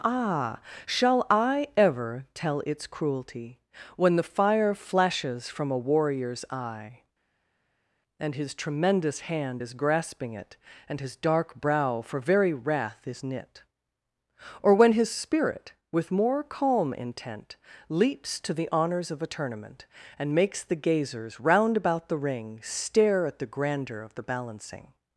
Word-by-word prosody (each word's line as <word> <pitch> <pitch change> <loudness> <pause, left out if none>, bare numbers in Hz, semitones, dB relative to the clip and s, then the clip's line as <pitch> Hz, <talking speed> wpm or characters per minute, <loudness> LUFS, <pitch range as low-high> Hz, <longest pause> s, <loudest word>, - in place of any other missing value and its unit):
Ah! 235 0 -1 0.2
shall 250 0 +4
I 260 +7 +4
ever 130 - +3
tell 145 -4 -2
its 150 0 -6
cruelty, 125 -5 -6 0.4
When 180 -1 +5
the 170 - +3
fire 205 +4 +3
flashes 180 -11 0
from 150 -2 -4
a 130 - 0
warrior's 130 -2 0
eye, 115 -2 -9 1.1
And 150 -3 -5
his 140 -2 -5
tremendous 155 0 0
hand 135 -7 -4
is 120 0 -8
grasping 145 -3 -1
it, 100 - -14 0.3
And 145 -1 -6
his 130 -2 -9
dark 165 0 +1
brow 145 -5 0
for 140 +5 -6
very 185 +3 +4
wrath 135 -4 -3
is 125 0 -9
knit? 130 -1 -9 1.0
Or 200 0 +8
when 230 +2 +9
his 230 0 +2
spirit, 300 +4 -2 0.2
with 165 +1 -1
more 240 +10 +2
calm 255 - +1
intent, 120 -3 -11 0.3
Leaps 215 - 0
to 185 - -3
the 165 -1 -3
honors 165 +1 0
of 160 0 -7
a - - -2
tournament, 125 -6 -8 0.3
And 145 +1 -2
makes 185 +4 +2
the 180 - -2
gazers 135 -9 -2
round 215 +8 +5
about 165 -4 0
the 165 - -1
ring 120 -6 -5
Stare 205 - +3
at 140 - -5
the 135 - -5
grandeur 135 -4 -4
of 110 -1 -18
the - - -10
balancing? 120 -5 -9
150 Hz, 145 wpm, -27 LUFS, 125-185 Hz, 1.1 s, when